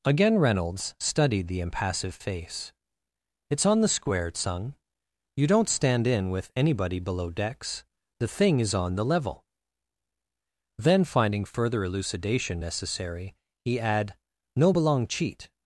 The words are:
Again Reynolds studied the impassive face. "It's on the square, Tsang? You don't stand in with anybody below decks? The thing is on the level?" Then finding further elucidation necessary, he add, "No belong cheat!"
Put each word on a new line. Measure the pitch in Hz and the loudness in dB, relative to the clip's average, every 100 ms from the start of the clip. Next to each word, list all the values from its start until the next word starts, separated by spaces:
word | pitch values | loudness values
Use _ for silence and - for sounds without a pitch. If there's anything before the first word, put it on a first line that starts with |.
Again | 143 147 208 220 | 2 4 4 4
Reynolds | 139 98 85 92 - - | 4 2 0 -6 -10 -6
studied | - - 143 101 87 | -4 0 2 0 -2
the | 90 | -4
impassive | 87 - 98 - 92 | -4 -2 -4 -4 -6
face. | - - 90 82 - - _ _ _ _ _ _ _ _ | -8 -8 -8 -8 -12 -14 _ _ _ _ _ _ _ _
"It's | 147 196 | 0 4
on | 220 | 4
the | 214 | 4
square, | - - 92 85 | 0 0 -2 -2
Tsang? | - - 90 117 - _ _ _ _ _ - | -4 -4 -4 -6 -10 _ _ _ _ _ -2
You | |
don't | 147 214 214 | 2 4 2
stand | - 135 123 117 | 2 2 4 2
in | 117 92 | 2 0
with | 92 - | -2 -4
anybody | - 160 117 90 90 | 0 2 2 0 -2
below | 90 90 87 | -4 -4 -4
decks? | 85 104 127 - - _ _ _ _ | -4 -6 -6 -10 -10 _ _ _ _
The | 117 | -6
thing | - 202 135 | 2 4 4
is | 107 | 2
on | 101 90 | 0 0
the | 92 | -2
level?" | 117 170 123 - _ _ _ _ _ _ _ _ _ _ _ _ _ - | 0 0 -2 -8 _ _ _ _ _ _ _ _ _ _ _ _ _ -2
Then | 123 190 | 2 2
finding | 175 127 107 104 | 4 2 2 0
further | 98 - 117 117 | -4 -2 -2 0
elucidation | 92 98 95 92 101 123 - 87 | -2 -2 -4 -4 -2 -2 -2 -6
necessary, | 85 - 92 - 90 85 95 _ _ _ | -6 -8 -8 -8 -8 -8 -12 _ _ _
he | 120 123 | -4 -2
add, | 113 107 104 - _ _ _ | 0 0 -2 -10 _ _ _
"No | - 170 | 2 4
belong | 175 156 139 113 | 4 2 0 -2
cheat!" | - 143 - - _ | -4 -4 -6 -20 _